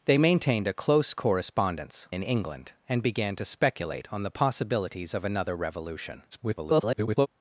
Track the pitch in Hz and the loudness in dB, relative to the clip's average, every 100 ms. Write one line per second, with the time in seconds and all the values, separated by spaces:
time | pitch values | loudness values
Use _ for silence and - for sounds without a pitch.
0 | - 143 160 175 - 110 98 - - 151 | 6 6 6 4 4 2 2 0 4 4
1 | 147 - 117 92 - - 98 80 71 - | 4 0 2 2 2 0 0 0 -8 -12
2 | - 90 95 120 82 67 65 _ - 123 | -8 -6 0 -2 -2 -8 -14 _ -4 -2
3 | 117 113 101 98 104 - 143 - 82 71 | 0 0 -2 -2 -6 0 0 0 -6 -6
4 | - 104 98 - 139 - 107 117 92 92 | -8 -6 -6 0 0 0 -2 -2 -2 -6
5 | 87 107 98 101 92 87 82 82 82 80 | -6 -4 -2 -2 -2 -2 -4 -6 -8 -10
6 | - 76 _ - 113 107 78 156 - - | -10 -14 _ -8 -4 -4 2 2 2 -2
7 | 110 110 139 _ | 0 0 0 _